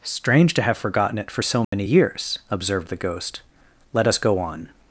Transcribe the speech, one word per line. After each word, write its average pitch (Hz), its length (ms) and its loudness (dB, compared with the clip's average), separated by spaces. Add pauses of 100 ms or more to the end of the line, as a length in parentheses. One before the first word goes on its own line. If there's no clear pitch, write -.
"Strange 156 520 4
to 120 80 2
have 117 160 0
forgotten 104 400 0
it 104 100 -8
for - 140 -4
so 120 200 0
many 101 220 -2
years!" 123 560 2 (140)
observed 95 380 -4
the 95 60 -6
Ghost. 87 460 -8 (520)
"Let 113 140 2
us 110 120 2
go 104 180 2
on." 82 320 -6 (220)